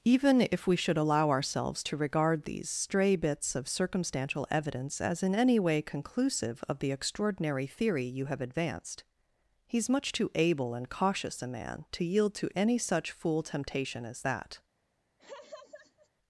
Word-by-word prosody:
"Even 255 Hz, -1 st, +7 dB
if 180 Hz, 0 st, -2 dB
we 185 Hz, -2 st, +5 dB
should 175 Hz, -1 st, +1 dB
allow 155 Hz, 0 st, +4 dB
ourselves 135 Hz, -1 st, 0 dB
to 155 Hz, -, -3 dB
regard 155 Hz, +1 st, +2 dB
these 175 Hz, 0 st, -7 dB
stray 195 Hz, +3 st, +3 dB
bits 150 Hz, -6 st, -1 dB
of 135 Hz, 0 st, -4 dB
circumstantial 155 Hz, -7 st, -1 dB
evidence 145 Hz, -2 st, -2 dB
as 175 Hz, +2 st, -1 dB
in 190 Hz, 0 st, +3 dB
any 240 Hz, +2 st, +6 dB
way 160 Hz, -6 st, +3 dB
conclusive 155 Hz, -, -2 dB
of 140 Hz, -, -3 dB
the 140 Hz, -, -1 dB
extraordinary 150 Hz, -2 st, -1 dB
theory 145 Hz, -, -1 dB
you 130 Hz, +2 st, -5 dB
have 135 Hz, -3 st, -5 dB
advanced, 130 Hz, +7 st, -4 dB, 0.6 s
he's 235 Hz, -1 st, -1 dB
much 275 Hz, +2 st, +2 dB
too 210 Hz, -5 st, 0 dB
able 145 Hz, -8 st, +2 dB
and 125 Hz, +1 st, -8 dB
cautious 195 Hz, +1 st, -1 dB
a 125 Hz, -, -6 dB
man 125 Hz, +5 st, -9 dB
to 180 Hz, -, -2 dB
yield 210 Hz, +3 st, +2 dB
to -, -, -3 dB
any 215 Hz, +6 st, +3 dB
such 180 Hz, -9 st, 0 dB
fool 160 Hz, -2 st, -1 dB
temptation 140 Hz, -5 st, -5 dB
as 115 Hz, -, -11 dB
that. -, -, -4 dB
160 Hz, 160 wpm, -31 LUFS, 140-195 Hz, 0.6 s, Even